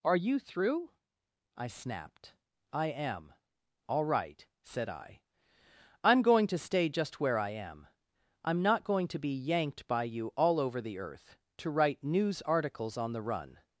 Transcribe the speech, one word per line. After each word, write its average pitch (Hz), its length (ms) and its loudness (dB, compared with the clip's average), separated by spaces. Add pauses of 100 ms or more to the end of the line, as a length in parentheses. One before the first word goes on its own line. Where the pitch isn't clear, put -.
"Are 175 120 4
you 226 240 2
through?" 277 520 -2 (640)
I 120 120 -8
snapped. - 680 -12 (400)
"I 156 140 -2
am!" 117 460 -6 (540)
"All 147 160 0
right," 107 440 -2 (160)
said 113 260 -6
I. 87 320 -12 (840)
"I'm 254 180 6
going 220 260 8
to 180 100 -2
stay 170 320 2
just 151 300 -2
where 131 180 2
I 104 140 0
am! 82 360 -10 (560)
I'm 170 200 0
not 214 200 2
going 190 260 0
to 160 100 -6
be 143 160 -2
yanked 147 520 -2
by 120 180 0
you 113 300 -4
all 165 240 4
over 127 220 -2
the 107 160 -8
earth, 82 400 -12 (200)
to - 120 -6
write 151 340 2
news 185 380 0
articles 147 560 -2
on 117 140 -4
the 117 100 -6
run! 82 380 -6 (220)